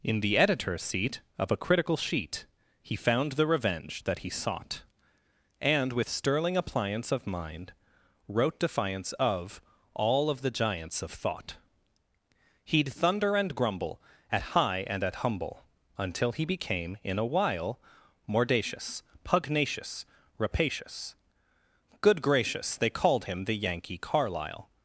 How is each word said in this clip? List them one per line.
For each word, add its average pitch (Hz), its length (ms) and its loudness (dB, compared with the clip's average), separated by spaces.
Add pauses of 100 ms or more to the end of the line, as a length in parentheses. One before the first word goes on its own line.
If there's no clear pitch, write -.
In 110 180 2
the 101 160 2
editor's 143 440 2
seat 98 400 -4 (180)
Of 95 120 0
a 107 60 4
critical 175 400 2
sheet - 500 -4 (360)
He - 120 -4
found 127 380 2
the 156 140 2
revenge 113 580 -2
that 92 140 0
he - 100 -8
sought; - 560 -6 (760)
And, 135 300 2
with 120 180 2
sterling 160 480 0
appliance 110 540 -2
of 131 160 0
Mind, 85 460 -6 (560)
wrote 117 320 2
defiance 98 580 -2
of 104 420 0 (340)
All 135 360 2
of 127 100 -4
the 131 100 0
giants 95 520 -2
of - 80 -8
Thought. - 460 -6 (1080)
He'd 143 280 2
thunder 202 420 2
and 196 220 0
grumble 92 440 0 (320)
At - 220 -2
high 98 320 2
and 98 160 -2
at 95 240 -2
humble 92 380 -2 (340)
Until 98 340 0
he 156 140 -2
became, 98 580 -2
in 95 140 0
a 113 80 2
while, 123 540 -2 (500)
Mordacious, 120 720 2 (220)
pugnacious, - 800 0 (320)
Rapacious. - 800 -2 (840)
Good 202 200 8
gracious! 127 560 2
They 113 140 2
called 143 340 4
him 92 220 -4
the 110 100 2
Yankee 92 420 -4
Carlyle! 90 720 -2 (160)